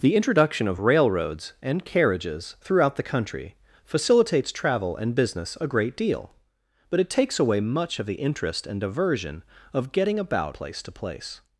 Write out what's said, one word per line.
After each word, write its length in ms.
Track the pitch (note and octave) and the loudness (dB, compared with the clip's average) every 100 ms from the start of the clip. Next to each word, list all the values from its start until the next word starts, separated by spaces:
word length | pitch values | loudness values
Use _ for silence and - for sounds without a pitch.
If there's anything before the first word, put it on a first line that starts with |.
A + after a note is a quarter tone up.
The 140 | C3 | 6
introduction 520 | G#3 A3 F3+ D3+ - G#2 | 4 4 4 4 2 -2
of 120 | F#2 | 2
railroads 720 | G#2+ D#3 C3 F#2 D#2+ D#2 - _ | 4 6 4 2 -2 -6 -12 _
and 220 | B2+ E3 | -6 -6
carriages 720 | - F#3 C#3 F2+ F2 D2+ - - | -2 2 2 0 -4 -8 -12 -18
throughout 340 | - F#3 C#3 - | 0 2 2 0
the 80 | |
country 520 | - C3+ G#2+ C2+ D2+ _ _ _ | -4 -4 -4 -8 -12 _ _ _
facilitates 680 | _ D#3 - A#3+ - D#3 - | _ -2 4 4 6 0 -2
travel 460 | - D#3 A#2+ F#2 E2 | -4 -2 0 -2 -2
and 180 | A2+ | -2
business 440 | A#2+ A#2 F2 E2 - | 0 0 -2 -8 -8
a 80 | D#3+ | -2
great 300 | A#2+ A2+ - | 0 0 -2
deal, 340 | A3 B1 - _ _ _ _ _ _ | -2 -2 -6 _ _ _ _ _ _
but 140 | F3 | 0
it 80 | F#3 | 2
takes 280 | - C4 - | 2 0 2
away 220 | B2+ G#2 | 2 2
much 400 | G#2+ D3 E3+ - | 0 -2 -2 -4
of 60 | G#2 | -6
the 160 | F#2+ | -2
interest 440 | C#3+ - E2 - - | -2 -2 -4 -4 -6
and 140 | G2+ | -4
diversion 640 | G2 A#2 F#3 B2 D#2+ D#2 - - - | -4 -2 0 0 -4 -10 -16 -20 -6
of 180 | C#3 C3 | -4 -2
getting 260 | F#3+ F#3+ G#3 | 0 0 0
about 400 | F#3 G2+ D2+ | -2 -2 -2
place 320 | - - - | -6 -10 -10
to 80 | - | -14
place. 500 | - G2 C2+ - - _ | -10 -8 -8 -14 -16 _